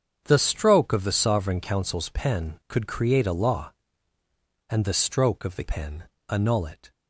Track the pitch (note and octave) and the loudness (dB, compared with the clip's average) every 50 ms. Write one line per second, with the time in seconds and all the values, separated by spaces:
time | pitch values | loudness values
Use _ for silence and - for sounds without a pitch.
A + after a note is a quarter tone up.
0 | _ _ _ _ _ - D3 C#3 - - - - - G#3+ G#3 F3 - - - G#2 | _ _ _ _ _ 4 4 4 4 -2 -4 2 6 6 6 6 6 2 -2 -2
1 | F#2+ G2+ - - - A2+ G#2+ G#2 F#2+ G2 F#2 F2+ - - G#2 G2 F#2 - - F2 | 0 -2 -2 0 2 2 2 2 0 0 -2 -4 -2 -2 -2 -2 -2 -2 -4 -6
2 | - - - - - - - F2 E2 D#2+ D#2+ - _ _ - B2 G#2+ - - - | -6 -6 -6 -4 -2 -2 -2 -2 -4 -6 -10 -12 _ _ -4 -4 -2 -2 -4 -2
3 | A#2 A#2+ C3 C3+ A#2 F#2+ E2+ E2+ G#2 A#2+ A#2 D2+ - - _ _ _ _ _ _ | 0 2 2 2 2 0 0 0 0 0 0 -2 -6 -12 _ _ _ _ _ _
4 | _ _ _ _ _ _ _ _ _ _ _ _ _ _ A2+ A2 G2+ G2 F#2 - | _ _ _ _ _ _ _ _ _ _ _ _ _ _ -2 0 0 0 0 -2
5 | - - - C3+ C3 B2 G2+ _ - F#2+ F#2 - - - - F2 D2+ D2 D2+ E2+ | -2 -2 0 0 2 2 0 _ -6 -8 -8 -8 -6 -4 -4 -4 -4 -8 -10 -12
6 | - - _ _ _ - G#2 G2+ G2+ A2+ A#2 A2 E2+ D#2 D#2+ _ - - _ _ | -14 -16 _ _ _ -4 -2 0 2 2 0 0 -2 -6 -10 _ -20 -20 _ _
7 | _ | _